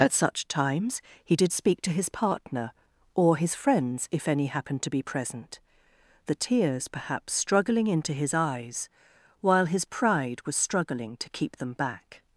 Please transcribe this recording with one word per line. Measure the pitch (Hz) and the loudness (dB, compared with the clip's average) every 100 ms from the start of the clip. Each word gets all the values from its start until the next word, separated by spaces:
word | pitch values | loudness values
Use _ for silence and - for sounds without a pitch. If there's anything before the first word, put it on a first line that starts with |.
At | 135 | 2
such | - 147 - - | 2 0 -2 -6
times | 151 139 147 226 - - - | 0 0 0 -2 -6 -12 -20
he | - | 0
did | 170 180 | 2 4
speak | - 208 180 | 2 0 2
to | 196 | 0
his | 165 185 | -2 -2
partner, | - 208 - - 131 117 _ _ _ _ | -2 -2 -2 -4 -6 -6 _ _ _ _
or | - 170 156 | 4 4 4
his | 170 | 0
friends | - - 240 127 123 - | 0 2 2 2 -4 -4
if | 160 - | -2 0
any | 143 139 | 0 0
happened | 147 - 135 | -4 -4 -4
to | 139 | -2
be | 135 | -4
present; | - 139 123 120 - - _ _ _ _ _ _ - | -2 -4 -4 -8 -14 -20 _ _ _ _ _ _ -6
the | |
tears | 151 - 247 170 127 - | -4 0 2 2 0 -6
perhaps | 139 - 135 - | -10 -6 -6 -4
struggling | - - 196 202 226 220 | -6 2 2 4 0 2
into | 165 151 | 0 -2
his | 143 147 | -2 0
eyes, | 165 160 123 117 120 - _ _ _ _ _ | 0 0 -2 -8 -10 -12 _ _ _ _ _
while | 190 185 175 | 4 4 4
his | 180 | 0
pride | - - 233 180 127 123 - | -2 0 2 2 -2 -6 -6
was | - | -4
struggling | - 190 160 123 110 120 | 0 0 -2 -4 -6 -10
to | - | -12
keep | - - - | -6 -6 -4
them | 127 | -8
back. | 123 135 110 _ - _ | -4 -4 -4 _ -20 _